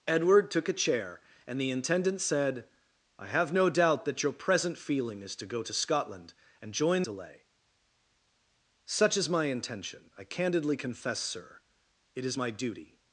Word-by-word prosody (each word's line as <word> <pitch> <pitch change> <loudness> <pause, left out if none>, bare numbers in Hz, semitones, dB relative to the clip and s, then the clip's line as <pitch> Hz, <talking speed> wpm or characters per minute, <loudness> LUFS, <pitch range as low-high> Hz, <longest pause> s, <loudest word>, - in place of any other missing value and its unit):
Edward 190 +5 +6
took 165 -1 0
a 190 - +1
chair, 95 - -1 0.2
and 125 +2 -6
the 130 -1 0
intendant 180 +9 0
said, 140 -9 0 0.5
"I - - -12
have 170 +3 +1
no 185 -1 +5
doubt 170 -4 +3
that 140 -1 -2
your 145 -2 +1
present 175 -3 +1
feeling 120 -8 -3
is 95 0 -8
to - - -9
go 115 +3 -5
to 105 - -9
Scotland, 105 - -1 0.3
and 110 -1 -13
join 175 - +2
delay." 100 - -9 1.4
"Such 210 -1 +3
is 185 -5 +1
my 165 -3 +1
intention, 120 -7 -6
I 100 - -15
candidly 170 - 0
confess, 125 -3 -5
sir. - - -6 0.5
It 130 - -7
is 130 +1 -2
my 125 -3 -2
duty." 110 -6 -8
140 Hz, 165 wpm, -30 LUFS, 115-175 Hz, 1.4 s, Edward